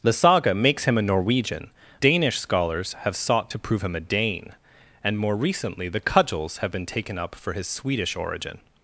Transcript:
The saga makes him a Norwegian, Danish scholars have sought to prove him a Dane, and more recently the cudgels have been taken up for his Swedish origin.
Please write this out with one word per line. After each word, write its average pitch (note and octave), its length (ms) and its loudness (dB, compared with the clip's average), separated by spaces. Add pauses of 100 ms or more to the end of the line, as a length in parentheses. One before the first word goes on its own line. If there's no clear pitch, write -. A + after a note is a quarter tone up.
The A2+ 100 4
saga E3+ 420 6
makes C3 300 2
him A#2+ 120 4
a G#2+ 60 2
Norwegian, G2 640 0 (320)
Danish D3 380 4
scholars F2 600 0
have G2 140 -2
sought - 360 0
to - 100 -8
prove G#2 240 -2
him F2+ 140 -4
a E2 40 -4
Dane, G2+ 520 -2 (500)
and G#2 160 0
more G#2 160 0
recently A2 540 -4
the F#2 100 -4
cudgels E2+ 600 0
have G2 120 -4
been F#2 140 -4
taken G#2 340 -6
up E2+ 160 -6
for - 160 -8
his F#2 160 -6
Swedish B2+ 480 -4
origin. E2 440 -8 (240)